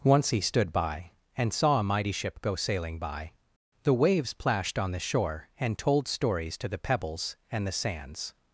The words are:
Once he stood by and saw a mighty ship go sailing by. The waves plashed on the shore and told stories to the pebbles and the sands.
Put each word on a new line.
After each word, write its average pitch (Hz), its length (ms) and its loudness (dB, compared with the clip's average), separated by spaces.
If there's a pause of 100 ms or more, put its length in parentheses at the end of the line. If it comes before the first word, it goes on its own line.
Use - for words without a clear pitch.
Once 139 280 6
he 110 100 0
stood 98 320 0
by 82 380 -2 (260)
and 117 160 0
saw 147 260 4
a 107 40 2
mighty 101 300 0
ship - 300 -4
go 101 140 0
sailing 85 420 -2
by. 78 320 -6 (540)
The 143 100 4
waves 147 400 2
plashed - 460 -2
on 95 120 0
the 90 80 -2
shore 80 500 -2 (100)
and 113 180 -2
told 143 300 2
stories 85 520 -2
to 101 100 -4
the 95 80 -4
pebbles 82 580 -4 (160)
and 101 160 -2
the 95 60 -4
sands. 76 600 -6 (200)